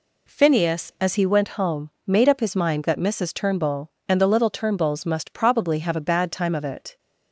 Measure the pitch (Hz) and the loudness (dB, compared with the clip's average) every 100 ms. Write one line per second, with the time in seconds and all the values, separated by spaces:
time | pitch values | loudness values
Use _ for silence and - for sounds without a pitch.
0 | _ _ _ - 294 262 170 170 - _ | _ _ _ 4 4 6 2 0 -6 _
1 | 190 - 185 208 202 - 185 151 151 _ | -2 0 2 2 0 -2 -2 -2 -8 _
2 | - 196 254 277 214 185 170 151 151 156 | 0 4 4 2 0 0 0 0 -2 -2
3 | 180 - 175 - 202 190 151 143 151 _ | -2 -4 -8 -4 -2 0 -2 -4 -10 _
4 | - 185 190 220 226 - 220 196 156 147 | -2 2 2 2 0 -2 -4 0 -2 -2
5 | 170 160 - - 226 240 175 156 170 160 | -4 -4 -6 -2 0 0 0 -2 -2 -4
6 | 147 170 180 - 170 160 143 - - _ | -2 -2 -2 -4 -2 -2 -4 -8 -16 _
7 | _ _ _ | _ _ _